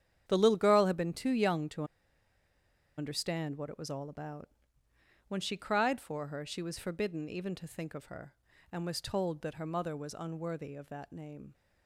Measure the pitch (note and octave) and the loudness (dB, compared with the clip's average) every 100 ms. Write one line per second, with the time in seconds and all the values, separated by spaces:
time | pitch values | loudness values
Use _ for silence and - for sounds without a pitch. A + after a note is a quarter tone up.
0 | _ _ - F#3 A3 G3+ G3+ G#3 F#3+ F3 | _ _ 2 6 8 8 8 10 8 4
1 | E3+ E3+ C4 B3 G3+ E3 D3+ - D3+ _ | 0 0 2 4 4 4 0 -4 -6 _
2 | _ _ _ _ _ _ _ _ _ - | _ _ _ _ _ _ _ _ _ -8
3 | D3 D3 - E3 D#3 C#3+ D3 - D#3 C#3 | -4 -2 0 0 0 -2 -6 -6 -6 -6
4 | C#3+ D3 D3+ D3 - _ _ _ _ _ | -6 -8 -8 -10 -14 _ _ _ _ _
5 | _ _ _ G3 - G3 - G#3 A#3 C4 | _ _ _ -4 -2 -6 0 4 4 2
6 | - D3+ C#3+ D3 D3 - E3+ E3 F#3 E3+ | -4 -6 -4 -6 -6 -6 -6 -4 -6 -2
7 | G#3 E3 D3+ F3+ F#3+ F3+ E3 - D#3+ D3 | -2 -2 -6 -6 -6 -8 -10 -8 -8 -10
8 | - - C#3 _ _ _ _ F3 E3+ E3 | -12 -14 -14 _ _ _ _ -6 -4 -4
9 | - G3 F#3 D3+ D#3 D3+ D#3+ E3+ E3+ D3+ | -2 0 0 -2 -6 -4 -4 -2 -2 -6
10 | D3 - E3 E3 E3+ D#3+ D3 C#3+ C#3+ C#3+ | -8 -8 -8 -6 -6 -6 -8 -12 -10 -12
11 | C#3 E3 D3+ D3 C#3 - _ _ | -10 -12 -12 -12 -16 -20 _ _